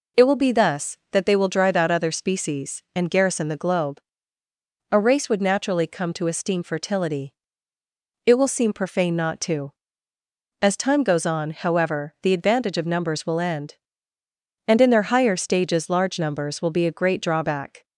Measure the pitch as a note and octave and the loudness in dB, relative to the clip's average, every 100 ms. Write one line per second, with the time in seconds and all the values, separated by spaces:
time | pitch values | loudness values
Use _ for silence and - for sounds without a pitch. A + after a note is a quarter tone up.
0 | _ - B3+ C4+ C4+ A3+ F#3+ D3 - - | _ 4 4 4 2 2 0 0 -8 -12
1 | _ G3 F#3 G3+ F#3+ F#3+ F#3+ F3+ E3 E3+ | _ 0 2 2 2 2 2 2 2 0
2 | E3 - - F#3 - C#3+ C#3 - _ F#3 | -2 -4 -4 -4 -4 -6 -8 -12 _ -4
3 | F3 F#3 F#3+ - D#3 D3+ F3 F3+ D3 C#3+ | 0 2 0 -2 -6 -4 -2 -2 -2 -8
4 | _ _ _ _ _ _ _ _ _ G#3 | _ _ _ _ _ _ _ _ _ 2
5 | A3 C#4+ - G3+ F#3+ G3+ - F3 D#3+ - | 2 0 0 -2 0 0 -2 -2 -2 -4
6 | F3 E3 E3 E3 - F#3 - D#3+ - G3 | -6 -2 -4 -4 -4 -4 -4 -8 -4 -4
7 | E3+ D3 C#3 _ _ _ _ _ _ _ | -2 -4 -8 _ _ _ _ _ _ _
8 | _ _ - B3 C4+ - A3+ - F#3 - | _ _ 4 4 4 2 0 0 -4 0
9 | F3 E3+ D#3+ - - D3+ C#3 _ _ _ | 0 0 -2 -4 -4 -4 -6 _ _ _
10 | _ _ _ _ _ _ G3+ - C4 D4 | _ _ _ _ _ _ 0 0 0 2
11 | A#3 E3+ F3 D#3+ D3+ D#3+ F3+ E3+ D#3+ D3+ | 2 2 0 -2 -4 -4 -2 0 0 -2
12 | D3 _ F#3+ F#3 G3 B3 A#3 E3+ D#3+ E3+ | -6 _ 0 2 2 0 0 -4 -2 -2
13 | E3 D#3 - E3 F3 D#3 D3 _ _ _ | -2 -4 -4 -4 -2 -4 -8 _ _ _
14 | _ _ _ _ _ _ - A3+ B3+ A3+ | _ _ _ _ _ _ 2 4 6 4
15 | F#3+ B3 B3 F#3 - F#3 F3+ E3 D#3 F3+ | 2 2 2 0 0 0 0 -2 0 -2
16 | F#3+ - D#3 D3 D3 - E3+ E3 E3+ - | -2 -2 -4 -4 -6 -4 -2 0 -2 0
17 | F#3 F#3+ F3 D#3+ D#3 D3 C3+ - _ | -2 0 -2 -2 -2 -6 -10 -18 _